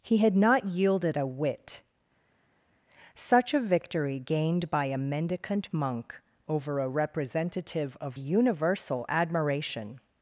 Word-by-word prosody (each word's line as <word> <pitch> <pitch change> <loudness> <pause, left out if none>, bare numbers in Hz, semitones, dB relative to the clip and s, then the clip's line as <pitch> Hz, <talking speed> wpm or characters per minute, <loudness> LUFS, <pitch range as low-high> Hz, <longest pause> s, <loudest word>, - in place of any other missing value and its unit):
He 225 - +3
had 220 -2 +5
not 225 +5 +6
yielded 190 -3 +1
a 145 -2 0
whit. 135 +3 -5 1.3
Such 245 +3 +3
a 295 - +5
victory 165 - -1
gained 160 +5 0
by 145 -1 +1
a 135 0 -3
mendicant 170 +8 -3
monk 130 -8 -4 0.3
over 150 -2 -2
a 130 - -1
representative 155 +1 -3
of 135 -3 -9
Universal 165 - +1
admiration. 145 -8 -1
155 Hz, 115 wpm, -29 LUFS, 140-185 Hz, 1.3 s, not